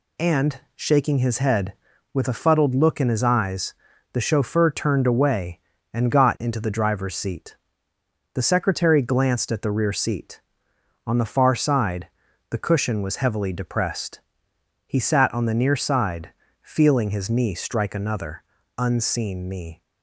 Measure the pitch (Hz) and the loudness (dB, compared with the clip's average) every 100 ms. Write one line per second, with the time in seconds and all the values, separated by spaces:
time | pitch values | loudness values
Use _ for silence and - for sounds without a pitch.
0 | _ - 170 147 143 - _ - - 147 | _ -4 0 2 0 -2 _ -12 2 2
1 | 143 143 127 117 139 110 98 - _ _ | 2 0 0 0 0 0 -2 -8 _ _
2 | _ 139 127 120 165 156 147 127 156 - | _ -4 -2 0 2 4 4 4 2 2
3 | 127 113 123 123 98 95 - _ _ _ | 0 2 2 2 0 -4 -8 _ _ _
4 | _ 123 - 147 131 170 165 - 151 139 | _ -4 0 0 2 2 2 2 0 2
5 | 127 120 143 110 87 82 _ _ _ 113 | 2 2 0 0 -6 -10 _ _ _ -2
6 | 123 139 127 - 120 113 110 107 107 101 | 2 4 4 2 -4 -2 -2 0 0 0
7 | 95 - 98 85 - - _ _ _ _ | -4 -4 -6 -6 -12 -20 _ _ _ _
8 | _ _ _ - - 180 196 - 170 156 | _ _ _ -4 0 0 0 2 4 4
9 | 120 127 135 123 - 110 107 104 104 95 | 4 2 2 0 -2 -4 -2 0 0 -2
10 | - 98 - - _ _ _ _ _ _ | -4 -4 -8 -20 _ _ _ _ _ _
11 | - 120 110 - 127 123 - 139 101 90 | -2 0 0 2 2 2 0 0 0 -4
12 | - _ _ _ _ 110 - 165 - 107 | -8 _ _ _ _ -8 0 0 0 -2
13 | 98 - 131 107 98 90 92 - 90 - | -2 -2 -2 -2 -4 -4 -6 -4 -4 -4
14 | - - _ _ _ _ _ _ _ 131 | -12 -16 _ _ _ _ _ _ _ -4
15 | - 147 135 120 117 113 131 143 - 135 | 0 2 2 2 0 2 0 0 0 0
16 | 101 85 82 _ _ _ - - 151 131 | 0 -4 -10 _ _ _ -8 2 4 4
17 | 107 101 95 120 117 90 - 113 104 101 | 0 -2 -2 0 0 -4 -4 -4 -2 -4
18 | 104 104 80 82 _ _ _ - 123 120 | -4 -6 -8 -12 _ _ _ -4 -2 0
19 | 110 - 107 92 92 95 82 80 _ _ | -2 -4 -4 -6 -6 -8 -10 -14 _ _